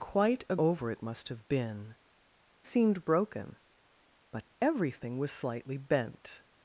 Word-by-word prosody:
Quite 215 +5 +3
a 185 - +2
over 155 -7 +2
it - - -8
must 115 +1 -5
have 115 -4 -11
been. 110 -5 -3 0.7
Seemed 215 - +3
broken, 170 +7 +1 0.8
but - - -9
everything 135 - 0
was 145 0 -1
slightly 130 +1 -5
bent. 135 -4 -2
135 Hz, 125 wpm, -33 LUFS, 120-185 Hz, 0.8 s, Quite